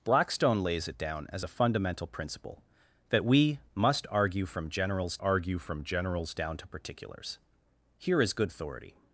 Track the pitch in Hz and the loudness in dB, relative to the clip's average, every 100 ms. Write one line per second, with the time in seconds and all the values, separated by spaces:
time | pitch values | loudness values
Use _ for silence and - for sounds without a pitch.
0 | - 135 175 - 143 107 90 85 80 76 | 4 2 2 2 2 4 2 -2 -4 -6
1 | 78 78 - 92 80 - 120 110 95 90 | -6 -6 -8 -8 -10 0 2 2 0 -2
2 | 85 - 78 - - - _ _ _ _ | -8 -8 -10 -10 -14 -16 _ _ _ _
3 | _ 110 110 139 151 143 - 101 117 139 | _ 0 6 6 6 2 -8 2 2 2
4 | - 104 101 98 92 87 78 95 95 95 | 0 2 2 2 -4 -4 -4 -2 0 0
5 | 90 - 98 95 85 90 - 78 73 90 | -2 -2 2 2 0 -4 -4 -8 -2 -2
6 | 92 87 82 - 80 80 - 78 - - | 0 -2 -4 -4 -6 -6 -10 -14 -12 -14
7 | - - - - _ _ _ _ _ _ | -14 -14 -14 -14 _ _ _ _ _ _
8 | - 175 113 - 101 - 76 62 - _ | 0 2 2 2 -2 -2 -8 -8 -14 _
9 | _ | _